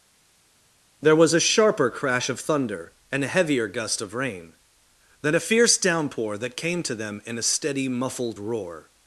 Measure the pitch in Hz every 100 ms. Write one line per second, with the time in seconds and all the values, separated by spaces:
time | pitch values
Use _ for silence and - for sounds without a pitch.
0 | _ _ _ _ _ _ _ _ _ _
1 | 151 156 160 160 - - 214 208 127 -
2 | 139 123 - 120 - 151 123 92 82 _
3 | _ 135 131 180 165 135 107 120 107 -
4 | 107 113 131 95 82 _ _ _ _ _
5 | _ _ 147 160 - 220 233 - 185 165
6 | 147 - 110 104 123 - 165 175 156 110
7 | 107 104 113 117 - - 151 135 135 123
8 | 127 - 120 98 104 117 90 80 - _